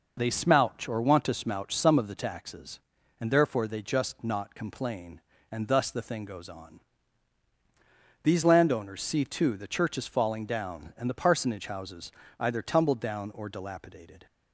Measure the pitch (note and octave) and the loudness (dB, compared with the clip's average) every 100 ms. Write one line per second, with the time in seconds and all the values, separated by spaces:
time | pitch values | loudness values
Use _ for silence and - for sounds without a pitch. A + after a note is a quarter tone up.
0 | _ - A#2+ - E3+ D3+ A#2+ - - A2+ | _ -2 -2 0 6 6 6 0 -4 0
1 | B2 D3+ - A#2 A#2 G2 G2 - D#3+ D3+ | 4 4 4 -2 -4 -6 -6 2 4 4
2 | G2+ G2 A#2 F#2 - E2 - - _ _ | 2 -6 -6 -8 -14 -16 -16 -18 _ _
3 | _ _ A2+ C#3 C#3+ B2+ A2 A2 G#2+ C3+ | _ _ 2 4 4 2 -2 -6 -2 -2
4 | B2 - A#2 G#2 G2+ - G#2+ - B2+ G2+ | -2 -4 -2 -2 -4 -10 -10 -6 -6 -6
5 | F2 E2 _ _ _ A2 A2 C3+ - A#2+ | -12 -18 _ _ _ -8 2 2 2 -8
6 | - A2 G2+ F#2 F2 E2 D#2+ - _ _ | -6 -10 -8 -12 -14 -16 -18 -20 _ _
7 | _ _ _ _ _ _ _ _ _ _ | _ _ _ _ _ _ _ _ _ _
8 | _ _ D3 E3+ E3 E3+ E3 A#2 G2 G2 | _ _ 2 4 6 6 6 2 -4 -10
9 | - D#3 C3 - D3+ G2 G2+ - E3+ - | -4 -2 -2 0 0 0 -6 -2 -2 -2
10 | - C3 A2 A2 G#2+ A2+ F#2+ E2 D#2 - | -4 -2 0 -2 -4 -4 -4 -10 -14 -8
11 | B2 - F3 E3+ B2 G#2 - G2 F#2+ F2 | -6 2 2 4 0 -4 -6 -8 -8 -12
12 | - - - _ A#2+ A#2 - E3 D#3+ B2 | -16 -20 -20 _ -2 -2 0 2 2 0
13 | A2+ G#2 G2+ G#2 G#2 G2+ F#2+ F#2 - E2 | -4 -6 -8 -10 -10 -8 -10 -12 -14 -20
14 | E2+ E2+ - _ _ | -20 -20 -20 _ _